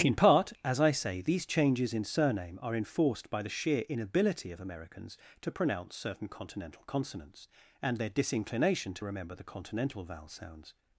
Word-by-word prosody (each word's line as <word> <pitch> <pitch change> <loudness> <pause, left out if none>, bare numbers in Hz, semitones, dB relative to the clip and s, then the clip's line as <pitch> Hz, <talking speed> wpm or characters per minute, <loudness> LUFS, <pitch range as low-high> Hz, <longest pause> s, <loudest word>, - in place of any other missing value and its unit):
In - - +5
part, - - +8
as 130 +2 +1
I 155 +1 +8
say, 115 -11 -1
these 165 - 0
changes 130 -7 +3
in 110 -2 -1
surname 100 - 0
are 115 -1 -2
enforced 115 - 0
by 105 - -3
the 105 - -6
sheer 150 -3 +1
inability 115 - 0
of 85 - -12
Americans 85 -4 -12 0.3
to - - -4
pronounce - - -2
certain - - -6
Continental - - -11
consonants, 130 - -6 0.4
and 125 -4 0
their 110 -2 -2
disinclination 120 - 0
to 105 - -8
remember 95 -3 -7
the - - -15
Continental 110 -4 -5
vowel 80 -3 -13
sounds. 80 -1 -14
110 Hz, 170 wpm, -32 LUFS, 95-140 Hz, 0.4 s, part